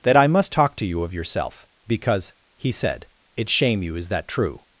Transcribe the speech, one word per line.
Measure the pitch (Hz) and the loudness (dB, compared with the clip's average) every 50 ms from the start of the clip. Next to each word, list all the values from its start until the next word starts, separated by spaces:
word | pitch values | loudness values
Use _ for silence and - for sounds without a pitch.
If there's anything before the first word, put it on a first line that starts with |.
| - | 4
"That | 127 131 | 6 6
I | 139 139 | 6 6
must | 147 160 196 185 - | 6 4 2 2 2
talk | - 156 147 139 - | 2 2 2 2 2
to | - 113 | -4 -6
you | 92 85 85 85 | -4 -2 -4 -4
of | 85 90 | -4 -6
yourself, | 85 82 - - - 67 - - - - _ _ _ _ | -8 -6 -4 -4 -4 -4 -6 -10 -16 -20 _ _ _ _
because, | - 117 104 - 123 107 98 - - _ _ _ _ _ | -4 -4 -2 0 0 0 0 -2 -8 _ _ _ _ _
he | _ - 131 | _ -6 -2
said, | 117 - - 92 62 - - _ _ _ _ _ _ | -2 0 -2 -2 -4 -6 -12 _ _ _ _ _ _
it | - - - | -6 -2 0
shame | - - 147 127 110 101 90 | 2 2 2 2 2 0 -2
you. | 82 80 | -4 -6
Is | 87 85 | -6 -6
that | 87 95 85 - | -4 -6 -6 -6
true?" | - - - 110 78 67 - _ _ _ _ | -6 -2 -2 -2 -2 -4 -8 _ _ _ _